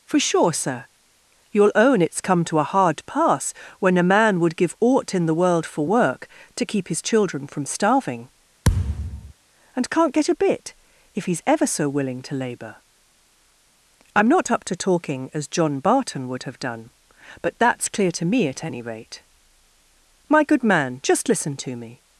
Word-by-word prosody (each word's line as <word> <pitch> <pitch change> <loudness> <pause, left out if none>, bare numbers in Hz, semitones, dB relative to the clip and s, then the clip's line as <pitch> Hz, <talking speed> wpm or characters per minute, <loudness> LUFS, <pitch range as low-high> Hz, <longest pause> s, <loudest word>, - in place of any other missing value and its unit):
For 300 - +1
sure, 370 +7 +3
sir, - - -3 0.7
you'll 210 -1 +5
own 220 0 +6
it's 160 - 0
come 185 -3 +2
to 160 -2 0
a 150 - +1
hard 185 -5 +2
pass 320 +3 0 0.3
when 185 -4 +3
a 175 - +4
man 200 +1 +4
would 170 -1 +1
give 175 -3 -1
aught 240 -3 +2
in 175 -3 +1
the 160 -1 +1
world 175 -2 +2
for 150 -2 -5
work 225 +9 +1 0.3
to 245 - -2
keep 210 -4 -4
his 170 -3 -3
children 185 - 0
from 145 0 -8
starving, 150 - -1 1.5
and 250 -1 -2
can't 325 -3 +2
get 305 +1 +1
a 345 - +3
bit, 395 -1 -1 0.4
if 205 - -7
he's 175 -3 -3
ever 300 +3 +3
so 150 - 0
willing 135 -3 -4
to 140 - -9
labour. 120 -4 -9 1.4
I'm 210 +1 +5
not 325 -2 +3
up 225 - -1
to 190 - -4
talking 165 -8 -3
as 150 -3 -6
John 155 -3 -1
Barton 155 - 0
would 125 0 -8
have 140 - -13
done, 115 -3 -9 0.5
but - - -4
that's - - +3
clear 190 -4 0
to 170 0 -5
me 210 - +1
at 135 - -10
any 125 -7 -8
rate." 115 -1 -13 1.0
"My 310 0 +6
good 300 -4 +1
man, 145 - +2
just 350 -6 +1
listen 165 -9 0
to 135 -2 -9
me. 120 +1 -16
175 Hz, 180 wpm, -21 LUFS, 140-225 Hz, 1.5 s, own